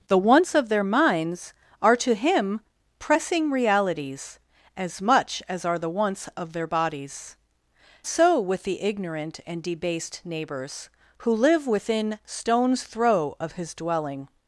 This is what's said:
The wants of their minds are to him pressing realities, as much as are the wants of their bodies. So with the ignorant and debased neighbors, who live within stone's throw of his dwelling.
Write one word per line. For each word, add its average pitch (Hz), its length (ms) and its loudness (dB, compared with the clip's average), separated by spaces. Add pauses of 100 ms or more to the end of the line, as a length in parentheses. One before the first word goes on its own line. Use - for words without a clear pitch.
The 190 100 4
wants 240 380 6
of 262 140 4
their 214 140 2
minds 196 680 0 (280)
are 226 160 6
to 240 180 2
him 220 460 0 (380)
pressing 320 500 0
realities, 196 880 0 (380)
as 185 240 -8
much 233 480 2
as 185 160 -6
are 170 140 0
the 165 100 -4
wants 196 380 -4 (100)
of 160 160 -10
their 165 140 -4
bodies. 156 720 -4 (680)
So 330 340 4
with 185 240 -2
the - 180 -4
ignorant 165 640 -4
and 170 160 -8
debased 170 600 -6
neighbors, 147 680 -8 (280)
who 233 160 0
live 285 340 4
within 214 580 -2
stone's 247 580 0
throw 220 560 0
of 160 140 -6
his 165 200 -8
dwelling. 151 540 -4 (200)